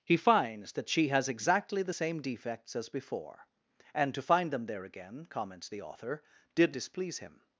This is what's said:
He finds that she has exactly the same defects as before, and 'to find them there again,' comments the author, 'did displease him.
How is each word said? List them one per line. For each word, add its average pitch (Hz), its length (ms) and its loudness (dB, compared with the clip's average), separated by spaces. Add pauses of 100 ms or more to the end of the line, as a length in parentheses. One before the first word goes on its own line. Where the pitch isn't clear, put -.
He 170 140 4
finds 123 560 4
that - 160 -6
she 156 200 4
has 135 200 4
exactly 175 540 2
the 180 100 -2
same 165 300 -2
defects 120 540 -6
as 117 140 -4
before, 98 580 -8 (460)
and 139 220 0
'to 135 80 -6
find 170 300 2
them 120 140 -4
there 101 180 -6
again,' 95 400 -14
comments 98 420 -8
the 104 140 -8
author, 113 420 -8 (320)
'did 156 220 4
displease 170 460 -8
him. 80 220 -16 (200)